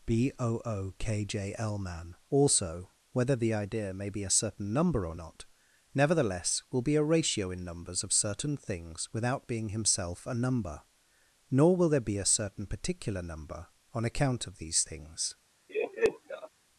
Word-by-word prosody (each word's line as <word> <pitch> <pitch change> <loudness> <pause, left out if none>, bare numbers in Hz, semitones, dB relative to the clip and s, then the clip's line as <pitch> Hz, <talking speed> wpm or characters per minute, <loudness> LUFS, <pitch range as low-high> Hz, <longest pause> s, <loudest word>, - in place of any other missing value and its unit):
b 120 +3 +2
O 115 -2 -1
O 95 -5 -5
K 105 -2 -3
J 100 -1 -5
L 110 -2 -3
man, 85 -3 -10
also, 140 - +4 0.2
whether 125 +2 +2
the 115 -2 0
idea 105 -1 -4
may 100 +2 -7
be 100 +1 -6
a 95 - -7
certain 105 0 +3
number 160 - +2
or 80 0 -8
not, 80 -1 -14 0.5
nevertheless, 140 - +3
will 125 -2 0
be 150 +4 +1
a 150 - +5
ratio 150 - +2
in 90 0 -8
numbers 90 +3 -4
of 95 - -3
certain 140 +8 +3
things 85 -8 -8
without 120 +4 -2
being 110 -4 -4
himself 95 -4 +1
a 130 - -4
number; 125 -1 -2 0.7
nor 155 +8 +7
will 175 -2 +4
there 150 -2 +4
be 105 -3 -3
a 95 - -4
certain 105 0 +3
particular 110 - -5
number 80 -3 -12 0.2
on 115 0 -3
account 125 -1 0
of 95 +1 -15
these 80 +1 +3
things. 80 +1 -5
110 Hz, 165 wpm, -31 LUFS, 90-125 Hz, 0.7 s, nor